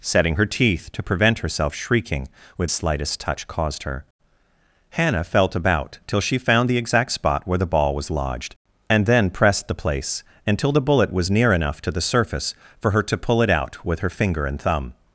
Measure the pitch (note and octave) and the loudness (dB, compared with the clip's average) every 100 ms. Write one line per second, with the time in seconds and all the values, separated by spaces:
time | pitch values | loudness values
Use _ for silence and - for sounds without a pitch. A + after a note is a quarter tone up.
0 | - F#2 E2 D#2 G#2 - B2 E2 - - | 2 2 2 0 -2 0 0 0 -6 -12
1 | - F2+ G#2+ A2+ D#2+ - D2 - - A#2 | -4 0 2 0 -4 -4 -4 -4 -2 -2
2 | - C#2+ C2 _ - - F2 - E2 D2 | 0 -6 -6 _ -18 -6 -4 -2 -2 -2
3 | D2 - - C#2 - - D#2 D2 - C2+ | -4 -6 -6 -8 -6 -4 -4 -4 -8 -10
4 | - _ _ _ _ _ _ _ _ - | -12 _ _ _ _ _ _ _ _ -2
5 | E3 E2 E2+ A2 F#2+ F2+ F2+ D#2+ C2 - | 0 0 2 2 2 2 0 0 -2 -14
6 | - G2+ - B2+ - A#2 B2 B2 A#2 A#2 | -4 -2 0 -2 2 2 4 0 2 0
7 | B2+ - D#2 D2 - F2+ F2+ D#2+ D2 C#2+ | 0 -2 0 0 -2 -2 2 2 2 -2
8 | C#2+ D2+ C2+ B1 - - _ _ _ A2 | -4 -4 -4 -6 -10 -16 _ _ _ 2
9 | G2+ A#2+ F#2+ - G#2+ G2 - - E2+ C#2 | 4 4 4 4 4 4 -4 -4 -2 -4
10 | - - - _ - C3 C#3 D3 C3+ C#3+ | -6 -10 -12 _ -2 0 2 2 4 2
11 | G2+ F#2 F2+ G#2 A#2+ F2+ D2+ - - F2 | 4 2 2 2 4 2 0 -4 -6 -4
12 | - B2 A2 C#2+ - - - _ A2+ G#2 | 0 0 0 -4 -8 -12 -20 _ 0 0
13 | G#2 A2 - A#2 A2 D#2+ B1+ - E2+ E2 | 0 -2 0 2 4 2 0 -8 -4 -2
14 | F#2+ - G#2 D#2 C#2 C#2+ F#2 D#2 B1+ - | -4 0 0 0 -2 -2 -2 -2 -4 -14
15 | _ | _